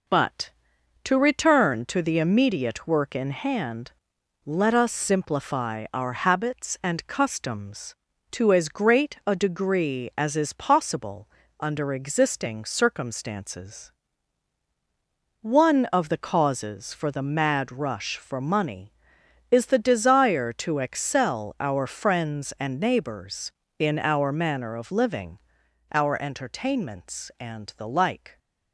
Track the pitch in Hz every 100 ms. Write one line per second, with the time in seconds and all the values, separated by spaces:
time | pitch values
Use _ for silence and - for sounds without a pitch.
0 | _ 180 131 - - _ _ _ _ _
1 | - 269 285 285 320 285 180 113 123 185
2 | 165 165 160 214 269 165 123 - - 156
3 | 143 127 135 135 277 254 131 113 123 _
4 | _ _ _ _ - 160 214 240 240 -
5 | - 190 - 143 - 139 117 110 110 127
6 | 127 123 185 185 233 254 - - 185 170
7 | - - 277 - 131 107 101 101 - _
8 | _ _ _ - 220 185 151 - 214 240
9 | 294 - - 190 202 165 190 190 156 131
10 | 120 - 147 151 151 - - 294 - 139
11 | 104 98 - _ _ _ 151 151 143 135
12 | 135 - 262 - 135 110 107 - 240 -
13 | 123 - 120 104 98 - 92 - - _
14 | _ _ _ _ _ _ _ _ _ _
15 | _ _ _ _ 220 269 320 277 247 180
16 | 156 170 - 180 147 127 107 104 - -
17 | 147 139 139 156 151 143 131 127 143 104
18 | - - - 135 139 208 170 95 95 _
19 | _ _ _ _ _ 247 - 262 233 240
20 | 233 269 262 156 120 - - 147 131 -
21 | - 277 226 117 104 - 143 139 131 -
22 | 214 180 156 147 131 - 139 131 214 254
23 | 123 104 92 - - _ _ _ 151 151
24 | 151 151 139 151 165 135 117 117 117 196
25 | 247 135 87 90 _ _ _ _ _ 151
26 | 147 139 143 127 127 - 262 269 147 95
27 | - - - - 120 113 104 _ 107 143
28 | 180 107 - _ _ _ _